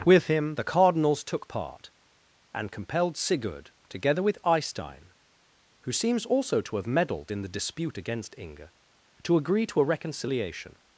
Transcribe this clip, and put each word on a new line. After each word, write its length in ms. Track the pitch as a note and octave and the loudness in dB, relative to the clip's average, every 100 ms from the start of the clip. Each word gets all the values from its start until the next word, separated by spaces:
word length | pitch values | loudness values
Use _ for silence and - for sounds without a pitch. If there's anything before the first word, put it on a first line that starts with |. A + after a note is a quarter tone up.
With 220 | E3+ F#3 - | 8 6 6
him 280 | D#3 D3+ | 0 0
the 80 | D3 | -4
cardinals 640 | - E3 F#3 E3 D3+ C#3+ | -2 4 4 6 2 2
took 240 | - F3 - | -2 -8 -6
part, 420 | A2+ D2 - - _ _ _ _ _ _ | -6 -6 -10 -20 _ _ _ _ _ _
and 160 | - G#2+ | -8 -6
compelled 460 | - G2 E3 F3+ - | -8 -4 -2 -2 -2
Sigurd, 540 | - E3+ G#2+ C#2+ - _ _ | 0 0 0 -8 -16 _ _
together 340 | - C#3 D3+ | -2 2 2
with 160 | G3+ G3+ | 0 0
Eystein, 680 | F3 E3 - - D#2 C#2 E2 _ _ _ _ _ _ _ | 2 2 0 -8 -10 -14 -20 _ _ _ _ _ _ _
who 100 | - | -4
seems 320 | A#2+ A3+ A#3+ | 0 2 0
also 360 | - C4 C4 B2 | 2 0 2 0
to 160 | - G#2 | 0 -4
have 100 | F#2+ | 0
meddled 460 | C#3+ D#3+ E2+ D2+ | 0 0 -4 -4
in 100 | G2+ | -6
the 80 | G2 | -4
dispute 480 | G2 - - E3 G2 | -6 -6 -4 -6 -6
against 400 | F2+ A#2 G#2 - | -6 -6 -8 -14
Inge, 320 | F2 D2 D2+ _ _ _ _ _ | -14 -14 -20 _ _ _ _ _
to 140 | - E3+ | 0 0
agree 280 | C#3+ G3+ A3+ | 2 0 2
to 140 | - | 2
a 60 | |
reconciliation. 920 | C#3+ D#3+ E3 - - B2+ F#2+ - - - _ | 2 2 -4 -6 -4 -2 -4 -8 -16 -20 _